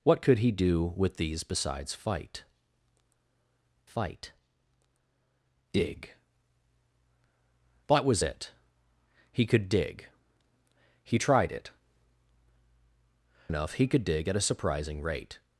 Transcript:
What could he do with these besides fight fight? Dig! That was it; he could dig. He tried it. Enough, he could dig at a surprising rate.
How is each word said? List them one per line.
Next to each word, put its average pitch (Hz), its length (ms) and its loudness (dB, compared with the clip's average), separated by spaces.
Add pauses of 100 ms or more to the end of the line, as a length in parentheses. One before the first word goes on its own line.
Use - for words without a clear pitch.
What 156 200 4
could 123 160 6
he 120 120 2
do 87 440 2
with 92 220 0
these 80 260 -4
besides 69 500 -6
fight - 500 -6 (1400)
fight? - 480 -8 (1400)
Dig! - 380 -4 (1800)
That 143 160 4
was 117 180 4
it; - 340 -6 (760)
he 120 140 2
could 104 240 2
dig. 87 380 -2 (960)
He - 160 0
tried 107 320 4
it. - 180 -12 (1800)
Enough, 78 280 -4
he 131 120 2
could 127 180 0
dig 80 240 -2
at 95 60 -2
a 101 60 0
surprising 76 600 -4
rate. 78 360 -8 (220)